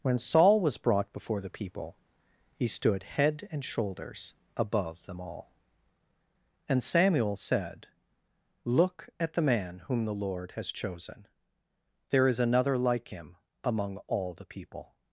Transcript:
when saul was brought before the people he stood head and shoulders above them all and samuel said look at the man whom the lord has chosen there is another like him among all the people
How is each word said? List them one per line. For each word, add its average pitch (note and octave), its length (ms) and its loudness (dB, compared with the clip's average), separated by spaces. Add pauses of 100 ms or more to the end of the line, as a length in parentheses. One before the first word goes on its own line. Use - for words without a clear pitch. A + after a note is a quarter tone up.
when B2+ 160 2
saul F#3+ 420 6
was E3+ 180 0
brought G2+ 360 2
before G#2+ 280 -4
the F#2 80 -10
people E2+ 480 -8 (580)
he B2 120 -2
stood G#2 360 0
head D3+ 480 0
and D3 140 -6
shoulders F#2 680 -6 (200)
above G2+ 500 -2
them F2+ 140 -10
all E2+ 320 -12 (1200)
and B2+ 140 2
samuel D#3+ 520 2
said F#2 520 -2 (760)
look C#3+ 460 0 (100)
at E3 140 -4
the F3 80 0
man G2 380 0
whom A#2+ 260 -2
the G#2+ 80 -2
lord F#2+ 380 -4
has - 200 -6
chosen F#2+ 560 -8 (840)
there C3 180 6
is A#2+ 120 2
another B2 380 4
like B2 320 0
him E2 300 -14 (260)
among G2+ 440 -2
all F#2+ 260 -2
the F2+ 120 -14
people - 500 -14 (180)